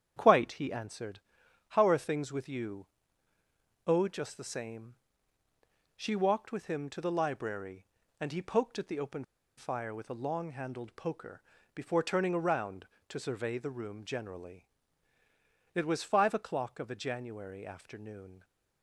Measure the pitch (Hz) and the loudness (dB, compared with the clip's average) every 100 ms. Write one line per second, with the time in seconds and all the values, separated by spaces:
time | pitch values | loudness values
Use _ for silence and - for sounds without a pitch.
0 | _ - 233 156 117 - 139 120 107 - | _ 8 10 10 6 -4 -6 -6 -8 -10
1 | 110 101 _ _ _ _ _ - 208 156 | -10 -12 _ _ _ _ _ 6 8 6
2 | - 147 139 139 131 131 110 98 95 _ | 4 -2 -2 -6 -4 -4 -4 -6 -12 _
3 | _ _ _ _ _ _ _ _ - 170 | _ _ _ _ _ _ _ _ 2 4
4 | 190 180 147 - 131 127 113 113 117 123 | 4 -2 -8 -8 -8 -6 -6 -10 -14 -20
5 | _ _ _ _ _ _ _ _ _ _ | _ _ _ _ _ _ _ _ _ _
6 | - 208 190 214 - 208 - 156 143 - | -2 4 4 4 0 -8 -4 -4 -4 -4
7 | 175 170 160 127 113 104 95 92 _ _ | 0 2 0 0 -4 -4 -8 -12 _ _
8 | _ _ 147 160 180 220 240 - - 147 | _ _ -4 -4 2 2 2 -6 -6 -6
9 | 139 147 131 _ _ - - 127 113 110 | -4 -6 -10 _ _ -12 -4 -4 -4 -8
10 | 110 120 139 165 170 131 131 123 117 - | -8 -6 -2 -2 -4 -6 -6 -6 -10 -6
11 | 170 156 - 95 _ _ _ - - 170 | -4 -4 -12 -16 _ _ _ -12 2 2
12 | 160 185 185 175 170 147 104 95 - _ | 4 2 2 2 2 2 0 -8 -16 _
13 | _ 139 - 113 117 123 139 123 107 104 | _ -6 -4 -2 -2 -2 -4 -6 -8 -8
14 | 101 123 107 92 90 92 _ _ _ _ | -6 -6 -6 -10 -12 -16 _ _ _ _
15 | _ _ _ _ _ _ _ 175 156 160 | _ _ _ _ _ _ _ -2 0 0
16 | - 202 208 220 - 143 123 - 120 117 | 4 6 6 2 -2 -2 -2 -6 -8 -6
17 | 139 123 123 107 98 95 104 92 - 104 | -4 -4 -6 -8 -8 -10 -12 -14 -14 -14
18 | 107 104 95 92 _ _ _ _ | -12 -12 -14 -20 _ _ _ _